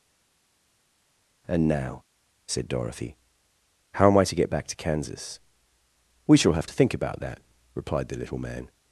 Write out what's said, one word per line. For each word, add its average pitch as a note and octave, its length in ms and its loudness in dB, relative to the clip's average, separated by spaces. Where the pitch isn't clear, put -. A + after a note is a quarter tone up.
"And E2 200 2
now," C2 360 -4
said B1+ 200 -6
Dorothy, A#1+ 480 -8
"how G2 140 6
am G2+ 100 8
I F#2+ 60 8
to E2 120 -2
get E2 140 0
back D2 180 -4
to - 80 -10
Kansas?" - 640 -6
"We D3+ 120 8
shall F2 160 4
have D#2+ 140 -4
to - 60 -18
think C3 200 2
about - 260 -6
that," B1+ 220 -10
replied C2 320 -6
the A#1+ 100 -8
little B1 220 -8
man. B1 300 -10